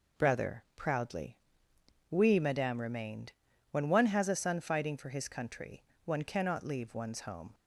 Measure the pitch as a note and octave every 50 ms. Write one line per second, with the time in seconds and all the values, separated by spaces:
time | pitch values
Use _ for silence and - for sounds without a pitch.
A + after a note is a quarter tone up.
0 | _ _ _ _ D3+ C#3+ B2+ A#2 G#2+ F#2+ G#2 A#2 _ _ _ - - D#3 C#3 B2
1 | A#2+ - - E2+ D2 - - _ _ _ _ _ _ _ _ _ _ _ _ _
2 | _ _ D#3 F3+ G#3+ A3+ G#3 F#3 D3+ C#3+ C3+ C#3 C3+ B2+ A#2+ A#2+ A#2 A2+ A#2+ A#2
3 | A2 G#2+ G#2+ A2 A#2 - _ _ _ _ _ _ _ _ - D3 D3 D3 E3+ G#3+
4 | B3 A3 G3 G#3 G3 F#3+ F#3+ - - F#3 F3 E3+ - - E3 D#3 D3 D3+ D3 C3
5 | - C3+ C3 C#3+ - - - - A#2+ A#2 - - - - - - _ _ _ _
6 | _ - D#3 D3 D3+ - - G3+ F#3 F#3 E3+ - - C3+ C#3+ B2+ A#2 A2+ - A2+
7 | A2+ A2 A2 - - G#2+ F#2+ E2+ D#2+ G#2+ A2 _ _